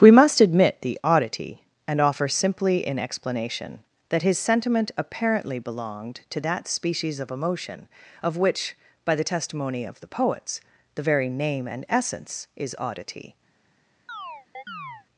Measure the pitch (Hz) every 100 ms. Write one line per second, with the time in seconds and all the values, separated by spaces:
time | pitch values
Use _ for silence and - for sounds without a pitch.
0 | 220 233 294 - 202 165 170 - 127 -
1 | 151 165 113 - 71 - _ _ - 151
2 | 147 139 139 - 190 185 190 180 - 131
3 | 123 - 127 123 117 - - 120 _ _
4 | _ 165 180 175 - 233 240 226 214 -
5 | 156 - 226 220 - 127 120 117 113 104
6 | 113 123 _ 156 156 175 - - 170 165
7 | 160 139 127 131 165 175 - 90 - -
8 | - - - 165 185 - - - _ _
9 | - 156 156 175 - 151 135 127 110 -
10 | - - 247 127 - - _ _ _ -
11 | 147 147 127 127 151 139 123 120 139 240
12 | 240 - - - - - 135 - 123 104
13 | - - - _ _ _ _ _ _ _
14 | - 302 359 302 _ 262 262 1077 1077 880
15 | _